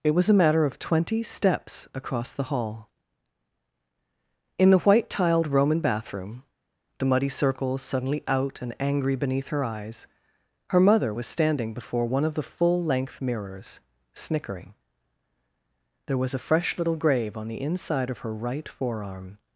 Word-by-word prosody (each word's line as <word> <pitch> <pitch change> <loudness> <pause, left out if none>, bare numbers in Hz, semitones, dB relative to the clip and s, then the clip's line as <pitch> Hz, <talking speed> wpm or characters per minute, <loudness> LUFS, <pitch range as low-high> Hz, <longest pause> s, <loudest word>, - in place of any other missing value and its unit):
It 150 - +4
was 180 +6 +2
a 205 -2 +7
matter 160 -2 +5
of 140 - -4
twenty 170 +8 0
steps 195 -4 -1
across 130 -2 -5
the 140 -1 -5
hall. 110 -5 -4 1.7
In 190 0 +7
the 190 - +8
white 205 +5 +5
tiled 165 -3 +3
Roman 145 +2 +3
bathroom, 105 - -4 0.6
the - - -2
muddy 135 +1 +2
circles 135 -1 -1
suddenly 135 +3 -2
out 135 0 -1
and 120 -1 -6
angry 140 -1 0
beneath 135 +1 -2
her 145 -2 -1
eyes, 110 -1 -8 0.6
her 180 - +5
mother 195 - +5
was 120 +2 -5
standing 145 -6 0
before 120 0 -3
one 135 +5 0
of 155 -1 -1
the 150 - -2
full 175 +3 +1
length 135 -5 -2
mirrors, 105 -7 -6 0.3
snickering. 125 - -5 1.3
There 135 - -1
was 130 +1 -1
a 130 - -5
fresh 165 +3 +1
little 165 -1 0
grave 130 -9 +1
on 110 0 -7
the 115 - -7
inside 145 -3 -2
of 130 - -6
her 110 - -6
right 120 +7 -5
forearm. 100 -6 -6
135 Hz, 155 wpm, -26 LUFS, 120-155 Hz, 1.7 s, the